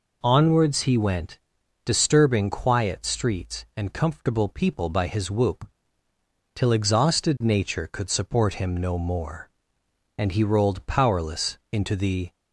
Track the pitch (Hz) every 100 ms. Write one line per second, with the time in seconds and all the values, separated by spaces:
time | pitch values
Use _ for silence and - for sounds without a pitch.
0 | _ _ 120 131 160 160 160 139 - 123
1 | 104 90 82 - _ _ _ _ - 107
2 | - 151 147 117 98 - 123 120 107 82
3 | - - 123 92 - - - - 101 -
4 | 160 151 - 113 104 - 190 - 85 90
5 | 90 110 92 104 120 80 - _ _ _
6 | _ _ _ _ _ - 123 113 101 110
7 | 151 - 170 139 117 104 92 - 82 -
8 | 98 - 98 120 107 - 92 87 90 87
9 | 87 87 76 76 - _ _ _ _ _
10 | _ - 104 95 104 107 101 92 - -
11 | 127 92 80 80 - - _ 110 95 98
12 | 98 92 87 _ _